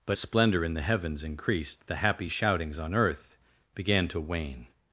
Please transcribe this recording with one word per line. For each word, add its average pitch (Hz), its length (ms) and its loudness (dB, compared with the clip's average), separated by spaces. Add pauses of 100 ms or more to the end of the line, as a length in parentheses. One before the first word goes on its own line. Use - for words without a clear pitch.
But 101 120 2
splendor 107 460 4
in 82 100 0
the 78 80 -2
heavens 80 420 -2
increased, 78 640 -4
the 85 80 -6
happy 92 340 0
shoutings 82 500 0
on 82 160 -4
earth 101 420 0 (380)
began 98 360 2
to 85 100 -4
wane. 76 480 -6 (240)